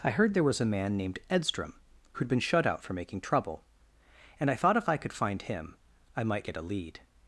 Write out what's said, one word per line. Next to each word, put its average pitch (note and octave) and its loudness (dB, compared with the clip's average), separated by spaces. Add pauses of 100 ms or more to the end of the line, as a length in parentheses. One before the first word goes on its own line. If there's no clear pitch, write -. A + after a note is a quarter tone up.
I D3+ 4
heard G#3 4
there F#3 4
was C3+ 4
a B2 2
man G2+ 2
named F#2+ -2 (100)
Edstrom, D#3 0 (380)
who'd C3 -2
been B2 2
shut E3 2
out F2+ 0
for - -8
making F2+ -6
trouble; F#2 -2 (760)
and C#3+ 2
I C3 2
thought F#3 4
if A3 0
I D#3 2
could - -6
find G2+ -2
him, D#2+ -8 (380)
I B2+ -2
might G#2 0
get D#2+ -8
a D#2+ -6
lead." F2 -6 (280)